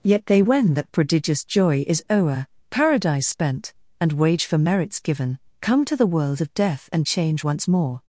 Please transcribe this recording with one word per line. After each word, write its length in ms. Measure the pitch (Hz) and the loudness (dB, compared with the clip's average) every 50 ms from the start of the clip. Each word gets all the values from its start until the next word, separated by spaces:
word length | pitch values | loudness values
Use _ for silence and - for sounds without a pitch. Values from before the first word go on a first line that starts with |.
| _ | _
Yet 220 | 196 202 208 _ | 2 2 2 _
they, 160 | - 202 196 | 2 4 4
when 360 | 196 214 262 285 247 175 143 | 4 4 2 2 2 2 2
that 160 | 143 147 _ - | 0 -2 _ -2
prodigious 500 | - 156 143 170 160 - - 151 - - | -2 0 2 0 0 0 0 -4 -4 -4
joy 400 | - - 202 190 175 143 135 143 | -2 0 2 2 2 2 0 0
is 180 | - 165 156 - _ | -2 -4 -4 -2 _
o'er, 380 | 214 208 180 151 135 127 135 _ _ - _ _ | 0 0 2 0 -2 -4 -6 _ _ -20 _ _
Paradise 580 | - 240 302 320 302 226 185 170 147 135 120 | -2 0 2 2 2 2 0 0 0 0 -2
spent, 460 | - - - 170 143 131 127 - - _ - - _ _ _ | -4 -4 -2 -2 -2 -2 -4 -8 -14 _ -20 -20 _ _ _
and 140 | 165 160 151 | -2 -2 2
wage 320 | 143 156 160 170 165 - | 2 2 2 2 0 -2
for 120 | - 175 | -2 0
merits 420 | 151 151 165 190 196 156 - - - | 0 2 2 2 0 -2 -4 -6 -6
given, 400 | _ - 151 147 131 127 131 - - - _ _ | _ -4 -4 -2 -4 -6 -6 -8 -12 -20 _ _
Come 240 | - 202 247 277 294 | -2 0 0 0 0
to 100 | - 311 | 0 0
the 100 | 262 247 | 0 0
world 340 | 185 170 160 147 139 143 139 | 2 2 0 0 -2 -2 -4
of 140 | 165 - _ | -4 -4 _
death 340 | - 151 151 143 135 - - | -2 -2 -2 -2 -6 -8 -4
and 160 | - 160 151 | -2 -2 -2
change 420 | - - 185 165 160 156 151 - | -2 -2 -2 -2 -2 -2 -2 -2
once 260 | 147 147 147 - - | -4 -4 -2 -2 0
more. 320 | 180 180 165 131 123 131 _ _ _ | 0 0 0 -2 -6 -10 _ _ _